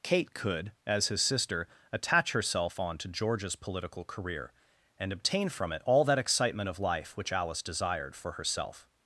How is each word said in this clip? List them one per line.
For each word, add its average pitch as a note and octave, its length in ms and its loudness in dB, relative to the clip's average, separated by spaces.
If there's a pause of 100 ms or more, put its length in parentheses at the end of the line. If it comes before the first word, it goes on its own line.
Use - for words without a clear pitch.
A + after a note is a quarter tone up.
Kate - 300 2
could, F#2+ 380 -2 (140)
as G#2 220 2
his G#2 140 0
sister, G2+ 460 0 (240)
attach - 400 2
herself F#2+ 480 0
on E2+ 180 -2
to E2+ 100 -8
George's G2 480 -2
political F2+ 480 -6
career, E2+ 480 -6 (480)
and G2 120 -2
obtain F#3 380 0
from F2 220 -2
it D#2 140 -6
all C3+ 200 8
that C#3 140 4
excitement G#2+ 500 2
of F2 100 -8
life F2 380 0
which G2 160 -4
Alice F2 280 0
desired E2+ 540 -2
for E2+ 180 -8
herself. - 560 -4 (160)